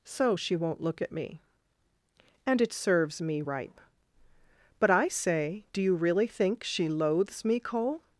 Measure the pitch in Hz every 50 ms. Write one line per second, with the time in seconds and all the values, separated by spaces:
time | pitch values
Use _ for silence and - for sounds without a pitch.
0 | _ - - - 269 247 202 170 - - 185 165 165 165 156 - - 165 160 -
1 | - - - 160 139 - - 156 _ _ _ _ _ _ _ _ _ _ _ _
2 | _ _ _ _ _ _ _ _ _ 262 262 240 233 220 - - - 208 180 170
3 | 160 151 - - 170 160 156 151 147 139 139 135 107 - - - - _ _ _
4 | _ _ _ _ - - - - - _ _ _ _ _ _ _ 220 202 185 185
5 | 269 370 - - - 185 170 156 151 151 180 214 - _ - 196 190 190 185 165
6 | 165 175 170 196 226 226 - - 208 185 226 - - - - - 175 156 156 156
7 | 156 151 156 170 202 - - - - 220 226 240 - - - 226 233 254 302 330
8 | _ _ _